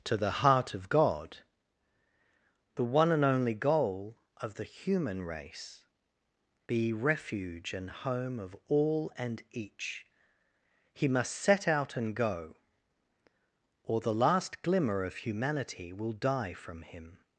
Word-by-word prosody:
To 115 - +1
the 105 -1 0
heart 130 +3 +5
of 100 -1 -9
God, 145 - +3 1.4
the - - 0
one 155 +7 +5
and 155 -3 +4
only 130 -4 +3
goal 110 -5 0 0.2
of 115 -4 -8
the 110 - -6
human 145 - -2
race 80 -5 -10 0.8
be 115 -1 +1
refuge 110 - -2
and 95 0 -7
home 125 +2 -4
of 95 0 -11
all 155 +1 +2
and 120 -3 -6
each, 110 -5 -8 0.9
he 145 - +1
must 130 -3 +1
set 200 0 +4
out 145 -4 +2
and 110 -4 -3
go, 100 -9 -2 1.3
or 115 - 0
the 115 0 -1
last 175 +12 +2
glimmer 145 - +1
of 90 -1 -6
humanity 115 -5 -4
will 110 +5 -5
die 125 -3 -1
from 85 -2 -13
him. 80 +2 -17
115 Hz, 130 wpm, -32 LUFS, 95-140 Hz, 1.4 s, heart